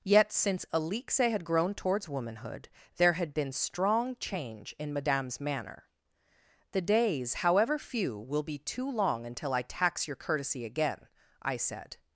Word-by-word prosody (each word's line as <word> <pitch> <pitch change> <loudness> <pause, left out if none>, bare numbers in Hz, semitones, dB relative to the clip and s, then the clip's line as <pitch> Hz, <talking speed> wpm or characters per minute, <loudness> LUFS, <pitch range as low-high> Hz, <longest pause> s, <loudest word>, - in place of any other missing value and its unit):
Yet 210 +1 +7
since 195 -3 +1
Alixe 220 - +2
had 210 -6 -2
grown 165 +4 +2
towards 190 -1 -1
womanhood 115 -6 -7 0.3
there 175 0 +7
had 165 -3 -3
been 145 -3 -1
strong 215 - +1
change 125 - -6
in 150 -1 -5
Madame's 135 -3 0
manner. 145 -1 -5 0.8
"The 190 - +1
days, 175 - +2
however 210 +12 +5
few, 205 - -3
will 140 +8 -2
be 150 -1 -6
too 255 - -4
long 190 - 0
until 125 +3 -4
I 125 - +2
tax 175 +9 0
your 145 - -5
courtesy 140 -3 -2
again," 145 +7 -2 0.3
I - - -2
said. - - -4
165 Hz, 155 wpm, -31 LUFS, 135-200 Hz, 0.8 s, Yet